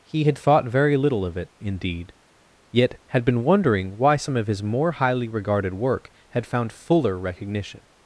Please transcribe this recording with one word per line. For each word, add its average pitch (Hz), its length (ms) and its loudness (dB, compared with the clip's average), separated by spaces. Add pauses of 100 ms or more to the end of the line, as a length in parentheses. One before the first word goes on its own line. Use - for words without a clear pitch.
He 156 220 -4
had 147 120 2
thought 143 300 4
very 139 300 2
little 131 280 2
of 87 120 -6
it, 87 220 -8
indeed, 90 540 -6 (580)
yet 120 360 2
had 123 180 -2
been 120 180 2
wondering 117 540 2
why 143 200 4
some 139 200 -4
of 110 100 -2
his 101 160 -2
more 131 300 -2
highly 127 360 -2
regarded 101 440 -2
work 113 380 -4 (180)
had 117 160 -4
found 120 260 -4
fuller 123 480 0
recognition. 98 640 -8 (240)